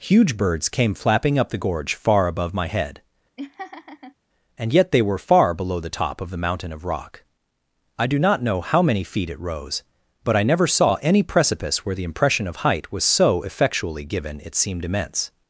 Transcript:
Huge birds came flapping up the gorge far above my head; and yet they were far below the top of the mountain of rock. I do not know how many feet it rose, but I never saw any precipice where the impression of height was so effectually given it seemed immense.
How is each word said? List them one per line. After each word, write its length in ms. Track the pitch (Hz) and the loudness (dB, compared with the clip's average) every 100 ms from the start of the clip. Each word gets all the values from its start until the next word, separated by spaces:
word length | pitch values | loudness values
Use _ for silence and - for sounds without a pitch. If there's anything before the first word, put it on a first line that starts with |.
Huge 340 | - 208 196 | 6 6 6
birds 320 | 107 98 82 - | 2 0 0 -2
came 280 | - 117 | 0 0
flapping 420 | 98 120 110 147 143 | 2 2 2 2 0
up 120 | 117 | 0
the 100 | 101 | -2
gorge 340 | 104 82 69 | -2 -2 -4
far 320 | - - 104 | -2 2 4
above 300 | 90 85 87 | 2 0 -4
my 100 | 95 | -4
head; 380 | 87 104 76 - _ _ _ - 277 - 381 330 - 294 254 _ _ _ _ - | -4 -4 -4 -8 _ _ _ -16 -16 -12 -14 -14 -20 -20 -20 _ _ _ _ -8
and 160 | 113 | 2
yet 200 | 151 180 | 4 4
they 100 | 135 | 4
were 160 | 104 95 | 2 0
far 380 | - 180 104 | 4 4 4
below 240 | 85 92 90 | 0 -4 -4
the 100 | 80 | -6
top 320 | - 80 67 | -4 -6 -6
of 80 | 90 | -8
the 80 | 90 | -4
mountain 340 | 87 90 87 | -4 -4 -6
of 140 | 78 | -8
rock. 400 | 87 76 - - _ _ _ _ _ _ _ - | -6 -6 -8 -20 _ _ _ _ _ _ _ -4
I 80 | |
do 140 | 123 143 | -2 2
not 240 | 180 196 | 2 2
know 180 | 156 92 | 0 -2
how 220 | - 160 | 0 2
many 200 | 175 107 | 2 0
feet 280 | 92 107 85 | -2 -4 -4
it 100 | 76 | -6
rose, 420 | 87 78 69 - _ _ _ _ | -6 -8 -8 -10 _ _ _ _
but 140 | 113 104 | 0 2
I 60 | |
never 240 | 107 170 175 | 2 2 2
saw 320 | - 143 98 | 2 2 2
any 220 | 151 - | 2 2
precipice 640 | 190 175 151 87 76 - - | 4 0 0 -2 -4 -6 -4
where 80 | |
the 80 | 95 | -4
impression 440 | 87 - 139 - 92 | -6 0 0 0 -4
of 100 | - | -2
height 340 | 151 87 - | -2 -2 -4
was 120 | 95 | -4
so 380 | - - 170 87 | -2 2 4 2
effectually 640 | 95 - 135 - 90 78 | -4 -2 -2 0 -6 -8
given 360 | 76 92 76 76 | -6 -6 -6 -10
it 120 | 78 | -8
seemed 320 | - 104 87 | -4 -4 -4
immense. 460 | 85 98 - - - _ | -2 -4 -4 -6 -8 _